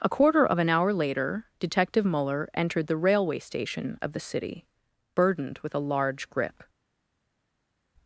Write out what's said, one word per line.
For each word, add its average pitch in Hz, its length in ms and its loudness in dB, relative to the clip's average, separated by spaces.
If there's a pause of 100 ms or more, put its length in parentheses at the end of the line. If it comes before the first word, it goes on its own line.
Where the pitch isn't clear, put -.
A - 60 2
quarter 302 380 6
of 170 140 2
an 165 100 2
hour 170 240 2
later, 147 540 -2 (120)
Detective 190 480 0
Muller 147 480 0
entered 170 320 0
the 160 120 -2
railway 180 420 2
station - 600 -8
of - 140 -6
the - 60 -8
city, - 480 -8 (480)
burdened 175 480 0
with 151 100 -6
a 143 60 -2
large 139 500 -2
grip. - 340 -4 (1400)